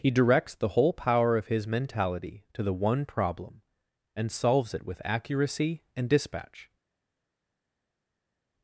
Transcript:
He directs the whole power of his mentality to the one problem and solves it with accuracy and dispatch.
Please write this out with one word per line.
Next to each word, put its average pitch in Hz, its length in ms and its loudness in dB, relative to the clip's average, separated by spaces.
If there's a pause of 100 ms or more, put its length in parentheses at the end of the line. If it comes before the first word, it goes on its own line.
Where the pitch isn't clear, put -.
He 139 80 2
directs 123 460 4
the 110 140 -2
whole 147 240 4
power 120 440 2
of 107 80 -2
his 110 220 -2
mentality 107 840 -4
to 120 100 -6
the 98 100 0
one 107 320 0
problem 90 580 -6 (520)
and 110 160 -4
solves 123 420 0
it - 120 -8
with 95 180 -10
accuracy 143 800 -2 (100)
and 123 160 -4
dispatch. - 600 -2 (1900)